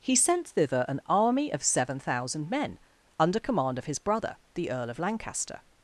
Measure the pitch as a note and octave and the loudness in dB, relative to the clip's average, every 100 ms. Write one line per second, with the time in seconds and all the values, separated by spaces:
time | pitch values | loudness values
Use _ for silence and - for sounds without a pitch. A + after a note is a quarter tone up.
0 | - B3+ - F4+ E4 - D3 B2+ B2+ C#3 | 4 4 4 2 0 0 2 2 0 -4
1 | - F#3 A3+ C4 D4 C#3+ - D3+ B2+ C3+ | 2 4 4 2 0 0 0 2 0 -2
2 | - B2+ B2+ D#3 D3+ C4+ B3+ F2+ - _ | -2 -2 -2 -6 -4 -4 -4 -8 -20 _
3 | _ - D#3+ G#3+ - G3+ C3 B2+ - C#3+ | _ 2 2 2 0 0 0 -2 -4 -4
4 | - A3 - - _ - E3+ B2+ A#2 B2+ | 0 -2 -2 -8 _ -6 -4 -2 -4 -4
5 | F3+ A3 - - - - _ _ | -4 -4 -6 -8 -8 -10 _ _